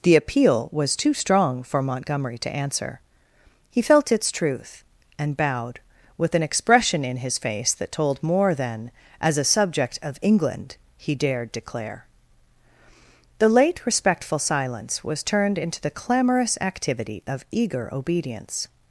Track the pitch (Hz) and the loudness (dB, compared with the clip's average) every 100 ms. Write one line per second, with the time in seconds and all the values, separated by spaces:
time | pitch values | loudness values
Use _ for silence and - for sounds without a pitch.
0 | - 156 - 277 247 117 135 151 143 - | 8 6 4 4 4 4 -2 -2 -2 0
1 | 294 285 - 196 160 127 127 143 135 127 | 0 0 2 2 2 -2 -4 -2 -2 -4
2 | 131 143 131 120 - 143 143 - - - | -4 -4 -4 -6 -6 -4 -4 -4 -6 -10
3 | _ _ _ _ _ _ _ 247 - 302 | _ _ _ _ _ _ _ -4 4 4
4 | 277 220 - - 160 123 - - _ _ | 6 0 0 -2 -4 -4 -10 -20 _ _
5 | _ - 151 143 147 127 117 - _ _ | _ -6 -4 -2 -2 -2 -6 -12 _ _
6 | _ - 165 170 156 - - 240 - 165 | _ -4 0 0 0 -2 4 4 6 -2
7 | 127 127 127 - 123 104 120 - - - | -2 -4 -4 -4 -4 -2 -4 -4 -6 0
8 | 151 139 160 180 196 139 123 113 117 _ | 0 0 0 2 2 2 -2 -6 -12 _
9 | - - 160 151 139 - 196 151 123 - | -20 -2 0 2 2 2 2 0 -2 -4
10 | 156 131 196 214 147 95 - - _ _ | -10 -2 4 4 2 -4 -14 -18 _ _
11 | - 139 143 123 117 117 - 120 107 107 | -6 0 0 -2 -6 -10 -8 -8 -8 -12
12 | - _ _ _ _ _ _ _ - - | -18 _ _ _ _ _ _ _ -20 -20
13 | - _ _ _ 220 233 302 - - - | -20 _ _ _ 6 6 4 0 -4 0
14 | 196 170 - 151 - 147 131 117 120 - | 0 0 -4 -4 0 -2 -2 -6 -8 -8
15 | - 151 - 208 202 190 165 - 151 - | -6 -6 0 0 2 0 -4 -4 -6 -8
16 | - 247 254 254 240 - 190 - - 123 | -2 2 2 2 0 -2 -4 -4 -4 -4
17 | 113 104 - 131 - 208 220 131 113 135 | -6 -8 -6 -8 -4 -2 -2 -2 -6 -6
18 | 131 175 135 110 - - - _ _ | -2 -2 -2 -10 -10 -8 -8 _ _